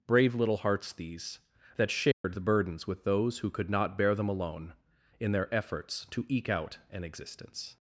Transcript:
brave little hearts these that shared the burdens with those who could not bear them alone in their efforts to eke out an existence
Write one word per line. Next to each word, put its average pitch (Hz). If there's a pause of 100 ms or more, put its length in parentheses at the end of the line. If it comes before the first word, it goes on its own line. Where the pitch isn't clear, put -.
brave 123
little 110
hearts 101
these 82 (360)
that 107
shared -
the 98
burdens 90
with 95
those 107
who 107
could 90
not 98
bear 101
them 104
alone 85 (440)
in 107
their 98
efforts -
to -
eke 127
out 82 (140)
an 92
existence - (180)